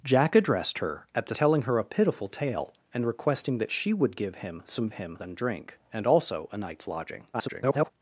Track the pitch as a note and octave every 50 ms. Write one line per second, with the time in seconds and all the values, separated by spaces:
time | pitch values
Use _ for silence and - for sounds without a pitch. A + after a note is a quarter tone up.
0 | - C3+ C3 B2+ C#3+ D#3+ - A3 G3+ - A#2 F2+ - - - - - D#2+ D2 -
1 | - _ - A#2+ - - - - D3+ D3 D#3+ D3+ A2+ A#2 B2 A2+ G#2+ - - -
2 | G#3+ F#3 - - G#2 G2 - - C#3+ C#3 A2 E2 C#2+ - _ _ _ _ - B2
3 | A#2+ A#2 A2+ - - D3 C#3 - - - B2+ A2+ A2 - - - - G3+ A3 G3
4 | C#3+ G#2+ - - G#2 F#2+ F2+ - - F#2 E2 E2+ - - - - A#2 G#2+ - -
5 | G2 E2+ E2 E2+ F2 F2+ F2+ - B2 B2 G#2+ D#2+ - - - _ _ _ - A2
6 | G#2 A#2+ D3 E3+ E3 - - D#2 D#2 - - G#2 G2+ E2+ E2 _ - - E2 E2
7 | D#2+ - - - - _ - A#2 - - - - A#2+ C3+ C#3 C#3+ D3+ - _ _